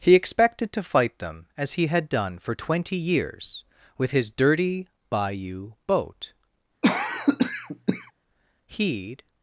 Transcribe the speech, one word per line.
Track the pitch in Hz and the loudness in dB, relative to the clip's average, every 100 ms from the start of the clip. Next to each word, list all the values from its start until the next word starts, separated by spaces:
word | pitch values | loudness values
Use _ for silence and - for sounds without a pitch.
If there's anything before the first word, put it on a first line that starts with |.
He | - | 8
expected | 180 - - 233 - 226 | 6 6 2 2 2 -6
to | - | -6
fight | 175 135 120 _ | 0 2 2 _
them | 85 80 82 | -12 -12 -18
as | - 139 | -8 -6
he | - | -2
had | 160 170 156 | 0 0 0
done | 120 98 87 | -2 -2 -6
for | - | -8
twenty | 113 - 165 175 185 | -6 -2 -4 -2 -4
years | 165 160 80 - - - _ _ _ - | 0 0 0 -8 -14 -14 _ _ _ -4
with | 131 | 0
his | 139 110 | 0 0
dirty | - 135 156 180 185 180 _ _ | 2 2 4 0 -4 -10 _ _
bayou | 107 101 98 95 92 101 - - | -2 -2 -4 -8 -8 -12 -14 -2
boat. | 185 90 - - _ _ _ _ _ - - - - - - - - - - - - - _ _ _ _ _ _ | -2 -2 -12 -20 _ _ _ _ _ 0 2 -4 0 0 2 -2 -2 -10 -4 -2 -2 -8 _ _ _ _ _ _
He'd | - 202 110 95 135 _ _ | -2 0 0 -6 -14 _ _